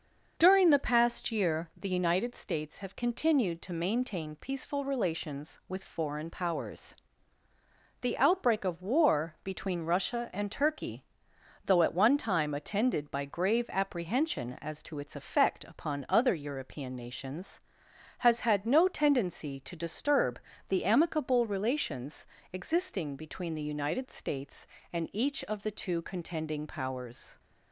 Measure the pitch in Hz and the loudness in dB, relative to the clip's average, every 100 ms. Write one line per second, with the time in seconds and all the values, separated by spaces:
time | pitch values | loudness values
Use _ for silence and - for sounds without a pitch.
0 | _ _ _ _ 349 392 359 285 - 240 | _ _ _ _ 8 8 8 6 4 4
1 | 240 - - 220 180 160 170 - 202 185 | 4 2 -4 0 2 0 -4 -8 -2 2
2 | 175 180 240 - - 160 151 - 196 - | 2 2 0 -6 -4 -2 -2 -8 -12 -4
3 | 240 233 320 294 196 170 - 165 175 233 | -2 2 2 4 2 -2 -4 -2 0 0
4 | 247 185 156 156 - 269 - 285 269 262 | -2 -4 -6 -8 -6 -6 -4 -4 -2 0
5 | 185 160 160 143 147 - _ 190 - - | 0 -2 -6 -6 -8 -14 _ -8 -6 -4
6 | 151 147 165 - 175 160 113 82 - - | -4 -4 -6 -4 -2 -2 -4 -8 -12 -14
7 | _ _ _ _ _ _ _ _ _ _ | _ _ _ _ _ _ _ _ _ _
8 | 247 - 294 370 247 214 185 165 185 285 | -4 2 2 4 2 2 -2 -4 0 4
9 | 285 151 160 - 196 185 190 175 160 180 | 4 4 0 -6 -8 -4 -2 -2 0 0
10 | - 240 240 - 208 - 302 302 139 110 | 0 -4 -4 -4 -6 0 0 0 -8 -8
11 | _ _ _ _ - - - 180 165 170 | _ _ _ _ -20 -12 2 4 4 4
12 | 220 285 - 165 151 147 - 202 247 175 | 4 4 2 0 0 -2 -2 2 2 0
13 | 147 139 143 - 185 233 233 190 196 175 | -2 -4 -4 0 2 2 0 -2 -2 -4
14 | 165 240 311 - 123 127 147 156 - 147 | -2 0 0 -2 -4 -6 -8 -8 -8 -8
15 | 143 143 - 285 269 - - - - 143 | -6 -10 -2 2 2 0 -18 -8 -6 -6
16 | - 202 254 170 143 139 131 - 131 127 | 2 2 4 0 -4 -6 -8 -8 -6 -6
17 | 120 - 131 151 190 - _ _ _ - | -8 -8 -6 -8 -8 -14 _ _ _ -20
18 | - - 240 233 233 202 208 285 370 - | -20 0 2 2 2 0 4 4 4 2
19 | 294 269 185 - 147 135 - 165 170 - | 2 4 0 -4 -8 -8 -10 -6 -6 -4
20 | - 285 131 120 - - - 190 185 240 | 2 4 2 -2 -18 -20 -2 0 4 4
21 | 330 311 262 247 226 196 214 285 - 135 | 4 0 2 2 2 0 0 0 -2 -4
22 | 131 - - - - 185 - 339 - 202 | -6 -10 -16 -20 -10 -10 0 0 0 -4
23 | 147 139 156 - 175 156 151 147 147 190 | -4 -6 -8 -6 -4 -2 -2 -2 0 -2
24 | 254 - - 139 139 - - - - 170 | -4 -8 -4 -4 -6 -14 -20 -20 -6 -4
25 | 165 208 269 - - 208 214 - - 170 | -4 0 0 -2 -6 -4 -4 -4 -2 -2
26 | 165 185 - 165 156 156 151 - 131 131 | -2 -6 -4 -4 -4 -4 -4 -4 -4 -4
27 | 123 120 - - _ _ _ | -8 -8 -10 -14 _ _ _